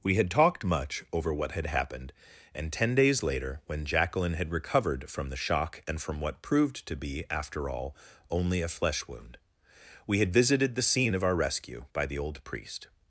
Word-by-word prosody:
We 95 0 +3
had 90 - +3
talked 160 - +5
much 80 -5 -1
over 80 -1 -1
what 75 0 -3
had - - -4
happened, 65 0 -3 0.4
and 80 +1 -6
ten 115 +2 +2
days 135 -1 +6
later, 65 +2 -3
when 75 0 -5
Jacqueline 90 +4 +1
had 80 0 -3
recovered 75 -5 0
from 70 -3 -6
the 65 - -7
shock - - -1
and 80 0 -4
from 75 -1 -6
what 75 0 -5
proved 145 -2 +1
to 85 - -5
be, 70 0 -6
after - - -4
all, 70 +3 -6 0.3
only 90 +1 0
a 85 - -2
flesh 85 - -1
wound, - - -15 0.7
we 100 -1 +3
had 100 -4 +2
visited 130 +1 +5
the 125 - -1
scene 125 -2 +5
of 95 0 -1
our 90 0 +3
rescue 60 -7 -2
by 75 - 0
the 70 +1 -6
old 75 0 -6
priest. - - -9
85 Hz, 195 wpm, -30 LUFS, 75-105 Hz, 0.7 s, days